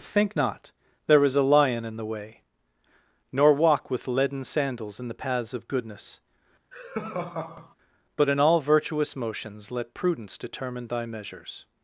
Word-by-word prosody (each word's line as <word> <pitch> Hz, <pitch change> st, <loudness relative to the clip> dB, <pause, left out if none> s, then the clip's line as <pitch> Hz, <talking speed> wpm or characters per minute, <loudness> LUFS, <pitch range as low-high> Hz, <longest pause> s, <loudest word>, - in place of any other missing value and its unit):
Think 205 Hz, 0 st, 0 dB
not -, -, -2 dB, 0.4 s
there 150 Hz, -2 st, +8 dB
is 140 Hz, -1 st, +2 dB
a 140 Hz, -, +5 dB
lion 135 Hz, -4 st, +5 dB
in 110 Hz, -1 st, -8 dB
the 110 Hz, -, -6 dB
way, 110 Hz, 0 st, -9 dB, 0.9 s
nor 145 Hz, +3 st, +7 dB
walk 150 Hz, -2 st, +3 dB
with 125 Hz, -, -3 dB
leaden 135 Hz, +2 st, 0 dB
sandals 125 Hz, -8 st, -2 dB
in 125 Hz, -1 st, -7 dB
the -, -, -6 dB
paths 125 Hz, -1 st, -3 dB
of 125 Hz, -, -7 dB
goodness; 115 Hz, -6 st, -5 dB, 2.0 s
but 145 Hz, -, +4 dB
in 140 Hz, 0 st, +2 dB
all 160 Hz, +3 st, +6 dB
virtuous 150 Hz, +1 st, +2 dB
motions 110 Hz, -4 st, -7 dB
let 120 Hz, -1 st, -6 dB
prudence 165 Hz, -, -2 dB
determine 125 Hz, -3 st, -7 dB
thy 120 Hz, 0 st, -3 dB
measures. 110 Hz, -3 st, -10 dB
130 Hz, 145 wpm, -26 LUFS, 115-145 Hz, 2.0 s, there